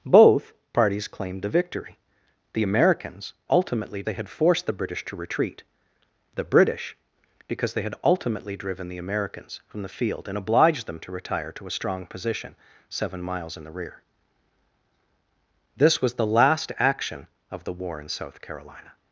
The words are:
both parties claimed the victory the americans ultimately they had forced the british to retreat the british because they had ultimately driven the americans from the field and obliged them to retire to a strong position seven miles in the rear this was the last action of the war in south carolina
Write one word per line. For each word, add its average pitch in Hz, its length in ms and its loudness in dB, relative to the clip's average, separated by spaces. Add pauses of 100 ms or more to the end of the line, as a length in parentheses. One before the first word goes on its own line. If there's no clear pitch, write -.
both 143 480 8 (200)
parties 104 340 2
claimed 92 360 -6
the 104 60 -4
victory 165 500 -4 (540)
the 113 100 0
americans 101 720 2 (160)
ultimately 110 560 0
they 107 80 -2
had 98 160 -6
forced - 380 0
the - 60 -2
british 92 340 -4
to 95 100 -10
retreat 87 460 -4 (720)
the 85 100 -4
british - 500 2 (520)
because 113 280 -4
they 107 80 -2
had 107 200 -4
ultimately 110 540 0
driven 92 320 -6
the 90 100 -8
americans 98 720 -6
from 104 140 -8
the 98 120 -10
field 92 340 -4
and 98 80 -6
obliged 120 520 2
them 82 100 -10
to - 140 -12
retire 82 400 -6
to 95 160 -14
a - 80 -8
strong 92 280 -4
position 104 520 -6 (340)
seven 92 320 -6
miles 90 340 -6
in 82 60 -14
the 78 80 -14
rear 85 320 -10 (1700)
this 143 260 4
was 123 120 0
the 113 120 0
last 127 540 4
action 120 480 -2 (240)
of 92 100 -10
the 95 100 -6
war 90 280 -6
in 73 80 -14
south - 320 -10
carolina - 540 -14 (180)